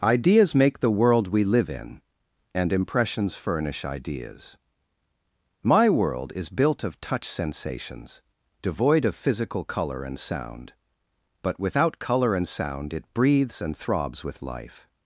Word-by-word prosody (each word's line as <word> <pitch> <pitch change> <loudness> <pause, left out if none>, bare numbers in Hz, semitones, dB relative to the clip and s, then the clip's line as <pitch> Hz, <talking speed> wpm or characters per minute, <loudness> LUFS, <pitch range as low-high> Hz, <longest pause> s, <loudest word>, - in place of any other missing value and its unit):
Ideas 165 - +6
make 135 0 +5
the 120 - +3
world 115 0 +4
we 105 +3 +2
live 115 +4 +2
in, - - -11 0.5
and 90 0 0
impressions 100 0 0
furnish 75 -4 -4
ideas. 70 -1 -9 1.0
My - - +6
world 65 +2 -1
is 90 -4 -6
built 145 +1 +1
of 95 -7 -6
touch - - -4
sensations, 75 -3 -7 0.4
devoid 145 +5 +3
of 110 - +1
physical - - -2
colour 65 +1 -5
and 65 0 -8
sound; - - -7 0.7
but - - -3
without 140 - +1
colour 125 -3 +1
and 90 -2 -1
sound 75 +1 -5
it 80 - -10
breathes 135 0 +2
and 80 -2 -5
throbs - - -3
with - - -9
life. 60 -2 -11
100 Hz, 140 wpm, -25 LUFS, 75-125 Hz, 1.0 s, Ideas